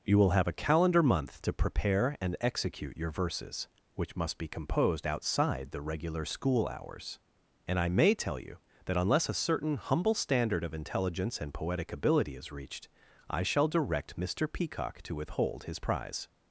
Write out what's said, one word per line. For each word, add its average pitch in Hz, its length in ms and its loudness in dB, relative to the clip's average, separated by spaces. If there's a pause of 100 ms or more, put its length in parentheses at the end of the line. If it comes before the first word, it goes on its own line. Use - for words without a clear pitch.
You 104 140 6
will 98 140 8
have 90 160 4
a - 160 -4
calendar 170 400 6
month 87 400 2
to 95 100 0
prepare 104 680 2
and 90 180 0
execute - 580 -2
your 80 140 -2
verses, - 560 -4 (280)
which - 200 -4
must 85 220 -4
be 80 100 -6
composed 85 580 0
outside 76 680 -2
the 71 100 -6
regular 78 440 -4
school 127 440 0
hours; - 500 -12 (480)
and 90 100 0
I 87 120 2
may 139 260 6
tell 73 240 -4
you - 200 -12 (260)
that 90 120 0
unless 104 320 2
a 110 40 -4
certain 156 420 0
humble 180 400 0
standard 110 480 0
of 80 100 -4
intelligence 92 680 -2
and 73 120 -4
poetic 85 380 -4
ability 98 460 0
is - 160 -12
reached, - 340 -10 (420)
I 82 140 0
shall 143 240 2
direct 127 500 -2
Mister 92 300 -2
Peacock - 540 -4
to - 160 -6
withhold - 480 -2
his - 160 -6
prize." 58 500 -4 (220)